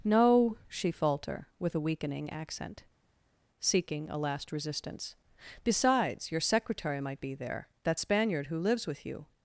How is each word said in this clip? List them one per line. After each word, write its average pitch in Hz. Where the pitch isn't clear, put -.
"No," 233
she -
falter 143
with 175
a 160
weakening 151
accent, -
seeking 156
a 147
last 143
resistance. -
"Besides, 240
your 160
secretary 160
might 139
be 135
there, 123
that 165
Spaniard 202
who 160
lives 220
with 143
you. 131